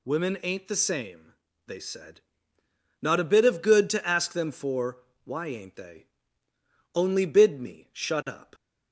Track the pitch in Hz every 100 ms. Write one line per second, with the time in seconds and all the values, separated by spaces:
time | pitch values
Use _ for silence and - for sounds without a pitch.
0 | 123 151 180 190 180 190 190 196 - 156
1 | 104 85 82 _ _ _ - 95 - -
2 | 78 - _ _ _ _ _ _ _ _
3 | 151 175 156 196 247 170 208 208 196 208
4 | 175 175 - 175 160 - 139 131 123 120
5 | _ _ - 147 170 117 95 - 90 80
6 | _ _ _ _ _ _ _ _ _ 170
7 | 185 190 185 190 214 143 123 - - -
8 | - 156 139 92 - - _ _ _